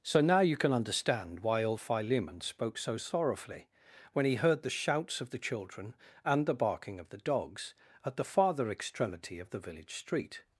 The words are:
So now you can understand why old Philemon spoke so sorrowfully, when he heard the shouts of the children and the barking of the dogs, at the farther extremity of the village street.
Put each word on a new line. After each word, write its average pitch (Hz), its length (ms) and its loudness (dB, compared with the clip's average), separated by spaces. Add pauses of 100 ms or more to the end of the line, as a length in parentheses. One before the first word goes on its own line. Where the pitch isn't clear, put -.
So - 160 4
now 175 200 6
you 170 180 4
can 143 160 4
understand 107 680 0
why 113 220 2
old 110 180 0
Philemon 110 640 0
spoke - 380 -6
so 113 220 -4
sorrowfully, - 720 -4 (440)
when 139 140 2
he 131 100 4
heard 156 260 4
the 131 80 -4
shouts - 500 -2
of 127 100 -8
the - 80 -8
children 104 560 -8 (300)
and 147 220 4
the 151 80 2
barking 101 460 0
of 85 100 -16
the 101 80 -12
dogs, 101 560 -4 (300)
at 135 120 -6
the - 80 -4
farther 160 460 2
extremity 92 720 -4
of 92 100 -12
the 104 100 -6
village 80 340 -12
street. - 500 -6 (160)